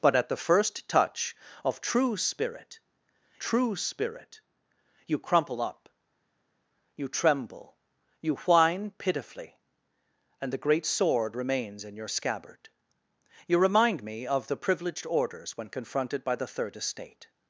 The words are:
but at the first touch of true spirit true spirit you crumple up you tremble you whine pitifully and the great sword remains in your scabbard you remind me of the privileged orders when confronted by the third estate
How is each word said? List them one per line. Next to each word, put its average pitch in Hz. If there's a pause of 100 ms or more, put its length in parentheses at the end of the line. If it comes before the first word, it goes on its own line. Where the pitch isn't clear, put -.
but 139
at 123
the 123
first -
touch - (280)
of 131
true 247
spirit - (580)
true 233
spirit - (640)
you 151
crumple 143
up - (1040)
you 139
tremble 139 (460)
you 156
whine 175
pitifully 117 (840)
and 131
the -
great 156
sword 117
remains 120
in 104
your 110
scabbard - (800)
you 170
remind 196
me 110
of 135
the 143
privileged 175
orders 127
when 110
confronted 131
by 123
the 123
third 107
estate - (220)